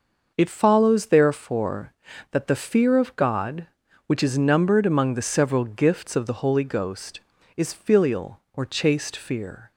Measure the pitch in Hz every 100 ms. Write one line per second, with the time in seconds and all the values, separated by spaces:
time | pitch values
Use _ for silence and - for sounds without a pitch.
0 | _ _ _ - 175 - 214 214 220 220
1 | - 156 147 147 - 117 104 101 113 _
2 | - - - 139 - 139 - 233 247 254
3 | 247 - 131 107 104 160 165 _ _ _
4 | - 151 139 135 143 151 180 214 202 147
5 | 131 120 - - 135 131 117 104 151 180
6 | - 143 110 - 135 139 135 117 95 95
7 | - - _ _ _ - 160 - - 214
8 | 160 104 92 101 _ - 131 - 156 147
9 | - - - 120 95 101 117